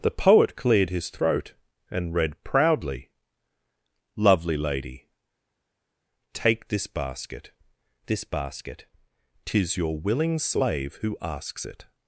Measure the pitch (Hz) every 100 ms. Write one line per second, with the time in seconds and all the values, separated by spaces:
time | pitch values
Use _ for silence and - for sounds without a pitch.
0 | 90 - 190 214 - - 123 107 90 90
1 | - - 80 - - _ _ _ _ 92
2 | 85 85 80 76 - 135 160 151 76 65
3 | - _ _ _ _ _ _ _ _ _
4 | _ - 107 92 82 78 76 69 65 65
5 | _ _ _ _ _ _ _ _ _ _
6 | _ _ _ - 117 113 - 101 - 80
7 | 67 65 - 62 - _ _ _ _ _
8 | - 104 - 78 69 - - 64 - _
9 | _ _ _ _ - 107 90 - 80 78
10 | 92 127 165 160 - 107 120 76 69 -
11 | 110 - 85 71 - - 53 - - _